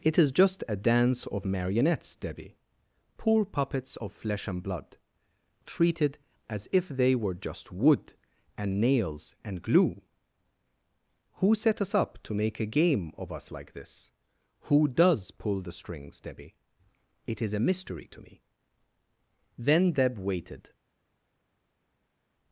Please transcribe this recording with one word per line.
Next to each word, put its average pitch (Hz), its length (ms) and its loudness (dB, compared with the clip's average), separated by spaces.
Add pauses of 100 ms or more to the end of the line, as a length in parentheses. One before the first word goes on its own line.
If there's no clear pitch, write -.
It 160 160 2
is 147 140 6
just 185 360 2
a 107 80 -2
dance 120 520 2
of 98 180 -4
marionettes, 98 680 0
Debbie. - 420 -10 (600)
Poor 220 280 2
puppets - 520 -4
of - 180 -6
flesh 104 340 -4
and 90 140 -4
blood, 90 340 -6 (680)
treated 165 520 0 (300)
as 107 240 -6
if 185 160 2
they 127 260 2
were 107 200 0
just 82 360 -8
wood 120 440 2 (420)
and 101 240 -2
nails 107 640 0
and 95 180 -6
glue! 110 380 2 (1300)
Who 208 200 2
set 214 280 0
us - 120 -2
up 175 300 0
to 110 100 -6
make 107 260 -2
a 107 120 -2
game 131 460 2
of 90 120 -8
us - 220 -10
like 73 200 -12
this? - 400 -14 (520)
Who 151 240 4
DOES 127 440 2
pull 98 300 -2
the 87 100 -10
strings, 73 480 -12
Debbie? 71 340 -14 (720)
It 117 160 -4
is 104 120 -2
a 104 60 0
mystery 127 520 -2
to - 80 -18
me." - 220 -20 (1160)
Then 160 340 2
Deb 127 260 0
waited 92 520 -6 (1800)